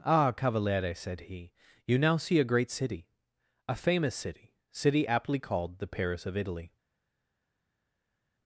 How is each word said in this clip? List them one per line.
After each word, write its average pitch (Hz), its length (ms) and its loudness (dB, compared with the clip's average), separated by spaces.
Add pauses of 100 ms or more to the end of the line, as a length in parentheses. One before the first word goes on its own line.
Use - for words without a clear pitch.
"Ah, 147 280 4
cavaliere," 104 640 0
said 90 260 -8
he, 90 320 -14 (320)
"you 120 120 2
now 156 200 4
see 160 220 2
a 143 40 4
great 120 280 0
city, 113 380 -6 (580)
a 127 80 -2
famous 170 400 0
city, - 400 -10 (160)
city 147 360 2
aptly 120 340 0
called 90 400 -4
'the 95 80 -6
Paris 87 380 -4
of 92 120 -4
Italy.' 87 340 -6 (1700)